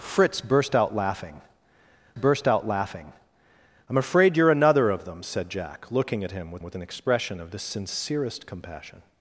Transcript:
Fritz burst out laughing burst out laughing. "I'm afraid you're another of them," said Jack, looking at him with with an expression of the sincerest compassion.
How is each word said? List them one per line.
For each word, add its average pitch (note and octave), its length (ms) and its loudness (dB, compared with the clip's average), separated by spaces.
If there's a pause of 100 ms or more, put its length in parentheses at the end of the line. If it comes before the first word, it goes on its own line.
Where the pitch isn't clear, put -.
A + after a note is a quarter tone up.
Fritz - 400 2
burst C3 340 2
out A2 180 2
laughing F#2+ 480 -6 (720)
burst C3+ 340 2
out A2 180 2
laughing. G2 480 -6 (760)
"I'm B2+ 80 0
afraid F3 400 4
you're E3 140 6
another D3 400 6
of F#2 140 -4
them," F2 180 -12
said F2 260 -6
Jack, E2+ 420 -10
looking A#2+ 320 -2
at F2 80 -6
him F2 200 -10
with F2 120 -12
with E2+ 140 -12
an F2+ 60 -8
expression A2 580 -2
of E2 100 -12
the G2+ 100 -12
sincerest - 840 -6
compassion. F2 560 -14 (180)